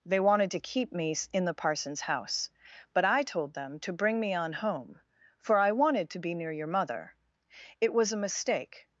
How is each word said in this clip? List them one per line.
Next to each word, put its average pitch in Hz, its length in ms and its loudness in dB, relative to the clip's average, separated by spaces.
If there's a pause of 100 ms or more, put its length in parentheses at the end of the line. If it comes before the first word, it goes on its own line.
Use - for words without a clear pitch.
They 190 160 2
wanted 202 300 6
to 175 100 -4
keep - 320 -2
me 160 240 0 (160)
in 185 140 2
the 170 80 0
parson's 147 480 -2
house - 480 -4 (420)
but 185 140 4
I 233 160 4
told 151 320 -4
them 139 280 -8
to 185 120 -6
bring 208 260 2
me 208 140 -2
on 165 200 -2
home, 160 460 -6 (380)
for 214 220 2
I 202 140 4
wanted 247 360 2
to 185 100 -10
be 170 140 -4
near 165 200 -6
your 156 200 -6
mother. 135 400 -2 (680)
It 226 140 2
was 226 180 2
a 220 60 -4
mistake - 680 -4 (140)